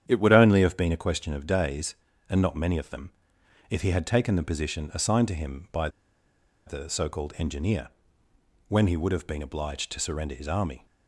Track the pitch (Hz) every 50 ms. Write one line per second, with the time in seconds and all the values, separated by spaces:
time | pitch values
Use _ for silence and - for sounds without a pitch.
0 | _ - 127 98 104 104 110 110 113 110 98 98 92 87 - - 87 85 82 -
1 | - 95 - - - 78 73 71 71 73 95 95 85 69 69 73 78 - - _
2 | _ _ _ _ _ - 92 95 92 90 - - 80 87 87 78 71 - - -
3 | - - _ _ _ _ _ _ _ _ _ _ _ _ 110 92 - 98 87 90
4 | 80 - 117 123 123 - 101 87 78 - 85 73 78 78 - - 76 73 - -
5 | - - 107 117 120 104 92 78 78 69 67 67 85 _ - 80 80 78 - _
6 | _ _ _ _ _ _ _ _ _ _ _ _ _ - - 71 71 78 - -
7 | 80 76 - 80 73 73 - - 82 76 - 71 76 101 110 80 - - _ _
8 | _ _ _ _ _ _ _ _ _ _ _ _ _ _ 101 107 107 90 87 80
9 | 82 95 92 82 - - 78 73 73 69 80 76 76 76 71 - - - - -
10 | - - 78 76 78 76 67 67 71 73 82 101 101 76 65 - _ _ _ _
11 | _